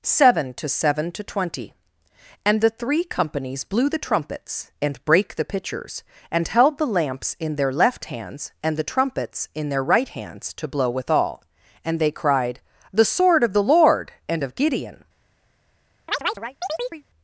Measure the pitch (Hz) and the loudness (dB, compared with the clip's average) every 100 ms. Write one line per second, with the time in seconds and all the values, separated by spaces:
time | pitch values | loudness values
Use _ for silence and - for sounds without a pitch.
0 | - - 269 190 135 127 151 - 156 147 | -2 4 4 4 -4 -6 -6 0 0 0
1 | 165 170 202 202 175 - 104 _ _ _ | -4 -6 -6 -4 -4 -6 -12 _ _ _
2 | _ _ - - 208 214 220 _ 240 302 | _ _ -20 -4 0 4 2 _ -2 0
3 | 359 - 151 143 131 135 - 208 277 311 | -2 -2 -2 -2 -4 -8 -2 0 0 -2
4 | - 185 147 - - - - _ 147 139 | -2 -2 -2 -10 -10 -12 -12 _ -4 -2
5 | - 170 208 - 147 190 - 95 - - | 2 2 2 -4 -4 -4 -6 -8 -8 -14
6 | _ - - 170 165 233 277 277 285 190 | _ -20 -4 -2 2 4 4 4 0 0
7 | 147 135 - - 160 147 139 135 220 - | 0 -4 -8 -6 -4 0 0 2 2 0
8 | - 123 95 131 - _ 160 156 156 - | -10 -8 -8 -10 -14 _ -4 -2 -2 0
9 | 269 - 120 - - 156 147 139 135 202 | 0 -2 -6 -8 -8 -6 -2 -2 2 2
10 | 262 135 98 98 - - 147 147 123 127 | 0 -8 -10 -10 -12 -8 -6 0 0 -2
11 | - 147 92 65 _ _ _ _ 160 165 | 0 2 2 -4 _ _ _ _ -4 0
12 | 156 151 151 139 123 127 _ _ _ 190 | 0 0 2 2 0 -6 _ _ _ 2
13 | 220 - 370 330 240 202 202 330 285 104 | 2 4 4 4 4 2 4 6 6 4
14 | 85 - - 165 135 - 302 226 110 - | -2 -14 -4 -2 -2 0 0 0 -6 -14
15 | _ _ _ _ _ _ _ _ _ _ | _ _ _ _ _ _ _ _ _ _
16 | - 453 349 440 233 277 - 622 494 320 | -6 -4 -4 -4 -8 -8 -6 -6 -6 -8
17 | _ _ | _ _